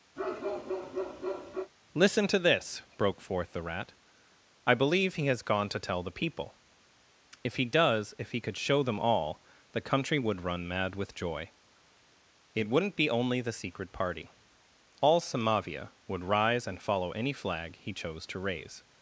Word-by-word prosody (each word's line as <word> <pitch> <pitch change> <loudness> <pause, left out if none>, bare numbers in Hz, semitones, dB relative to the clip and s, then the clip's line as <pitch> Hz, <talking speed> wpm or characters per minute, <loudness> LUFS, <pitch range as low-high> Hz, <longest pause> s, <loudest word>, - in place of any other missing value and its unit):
"Listen 200 +5 +6
to 205 - +5
this!" 175 -3 +3 0.2
broke - - +2
forth 90 -2 -4
The 85 - -5
Rat. 85 0 -6 0.7
"I 125 - +9
believe 180 +8 +4
he 155 -5 -1
has 130 -5 +2
gone 105 -1 +1
to - - -2
tell 90 0 -3
the 95 - -7
people. 165 - -4 0.9
If - - -3
he 130 - +2
does 115 -6 +4
if - - -8
he 120 - -1
could 110 -4 -6
show 140 +1 +4
them 120 -6 -1
all 115 -1 +2 0.3
the - - -2
country 135 +3 +2
would 105 -8 -1
run 90 -1 -3
mad 95 +1 -1
with 100 0 -6
joy. - - -5 1.0
It 110 -1 0
wouldn't 175 - +2
be 155 -1 +5
only 125 +1 +2
the 115 -2 -3
Secret 95 -3 -8
Party. 90 -4 -4 0.7
All 160 +5 +7
Samavia 110 - -1 0.2
would 95 -2 -5
rise 110 +4 +3
and 90 -1 -7
follow 90 -3 0
any 125 +6 -1
flag 85 - -5
he - - -8
chose 80 -1 -7
to 95 - -6
raise. 95 -4 -5
110 Hz, 160 wpm, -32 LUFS, 95-135 Hz, 1.0 s, I